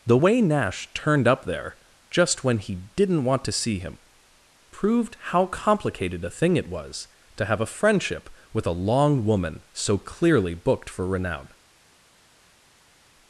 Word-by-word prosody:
The 120 0 +6
way 195 - +5
Nash 150 - +1
turned 150 -5 +2
up 130 +2 +4
there - - -7 0.3
just 175 -4 +2
when 120 -3 +2
he 100 0 -8
didn't 155 - 0
want 130 0 +1
to - - -2
see 105 -1 -1
him - - -12 0.7
proved 230 +3 0
how 180 +1 +1
complicated 95 - -1
a 85 - -6
thing 170 +2 +2
it - - -1
was - - -9 0.3
to - - -2
have - - 0
a 110 - 0
friendship 200 - 0 0.2
with - - -3
a 85 - -2
long 130 +5 +3
woman 95 -8 -1
so 100 - 0
clearly 110 - +1
booked 85 - -1
for 95 - -6
renown. 90 -6 -4
125 Hz, 155 wpm, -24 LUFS, -, 0.7 s, The